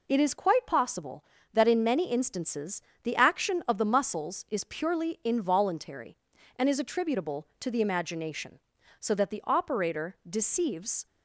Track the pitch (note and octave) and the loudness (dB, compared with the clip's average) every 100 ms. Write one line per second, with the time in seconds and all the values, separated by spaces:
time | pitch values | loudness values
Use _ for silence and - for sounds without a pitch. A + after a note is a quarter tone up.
0 | - C4+ D4 - F#4 B4 - D4+ B3 - | 2 4 4 2 2 2 4 0 0 -6
1 | C#3+ C3+ _ _ _ A3 A3 A3+ A3+ C4 | -10 -14 _ _ _ 4 6 6 4 2
2 | F#4 A#3+ B3+ F3+ D#3+ D3 D3+ - _ _ | 0 -2 -2 -6 -6 -6 -8 -10 _ _
3 | A#3 B3+ C4 - - F4+ - G3+ G#3+ B3 | -4 4 4 4 -2 0 0 0 2 2
4 | C4 E3 D3+ - - G#3 - - D#4 E4+ | 0 -6 -6 -10 -6 -8 -6 -4 -2 0
5 | E4 - A#3 A#3 F3+ F#3 G3+ E3 - C#3 | -2 -4 -2 0 2 4 2 -2 -8 -12
6 | A2+ - _ _ - - C4+ C#4 C#4+ - | -14 -20 _ _ -20 0 2 2 -2 -2
7 | E4+ A#3+ D#3 C#3+ - _ C4 A3+ G#3 F3+ | 0 0 -2 -6 -8 _ -4 0 2 0
8 | E3+ E3 D#3+ D3+ - - _ _ _ _ | -2 -6 -6 -8 -12 -16 _ _ _ _
9 | - G3+ G3 G#3+ - D4+ E4+ A#3+ E3+ D#3 | -2 0 0 -2 0 0 2 0 0 -2
10 | E3 - E3+ G3+ G#3+ - E4+ E3 G#3 - | -6 -10 -6 -4 -2 0 -2 -2 -6 -8
11 | - _ | -10 _